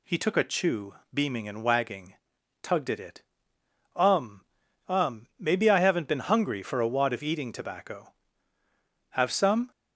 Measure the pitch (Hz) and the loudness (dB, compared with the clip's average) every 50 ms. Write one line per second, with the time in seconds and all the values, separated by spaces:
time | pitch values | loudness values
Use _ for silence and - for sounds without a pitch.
0 | _ - 180 160 - 220 196 170 131 - - - - 175 127 104 101 98 - - | _ -4 -4 -2 -2 0 0 0 0 0 -4 -2 0 0 -2 -2 -6 -10 -16 -20
1 | _ _ - 139 143 143 127 117 104 104 101 110 107 120 120 120 120 - 101 95 | _ _ -4 -2 -2 -2 -2 -6 -6 -6 -10 -2 2 2 2 2 2 -2 -10 -14
2 | 92 90 - _ _ _ _ _ _ _ _ _ - - 185 160 135 127 113 98 | -14 -20 -20 _ _ _ _ _ _ _ _ _ -2 -2 -2 -2 0 -4 -6 -6
3 | 95 87 _ - _ _ _ _ _ _ _ _ _ _ _ _ _ _ _ 170 | -6 -16 _ -20 _ _ _ _ _ _ _ _ _ _ _ _ _ _ _ 2
4 | 180 202 196 165 127 107 104 95 _ _ _ _ _ _ _ _ _ - 185 190 | 4 4 4 2 0 -6 -16 -20 _ _ _ _ _ _ _ _ _ -2 0 0
5 | 175 135 117 110 113 _ _ _ 202 151 175 185 220 214 202 180 180 190 170 175 | 0 0 -2 -8 -16 _ _ _ 0 0 2 4 6 6 6 6 4 4 2 2
6 | 151 - 156 135 113 - 208 233 208 139 110 98 92 - - 123 117 117 123 135 | 0 -2 -2 -2 2 2 2 2 2 0 -4 -6 -6 -4 -2 0 0 0 2 0
7 | 139 135 123 110 147 151 160 151 135 120 101 - 92 104 92 87 - - 107 101 | 0 0 0 -2 -4 -4 -4 -4 -6 -8 -8 -8 -10 -10 -10 -10 -12 -14 -14 -14
8 | 104 - _ _ _ _ _ _ _ _ _ _ _ _ _ _ _ _ _ _ | -14 -20 _ _ _ _ _ _ _ _ _ _ _ _ _ _ _ _ _ _
9 | _ _ - - 127 127 - - 202 196 214 233 247 247 _ _ _ _ _ | _ _ 0 0 0 0 2 2 2 2 2 0 -2 -6 _ _ _ _ _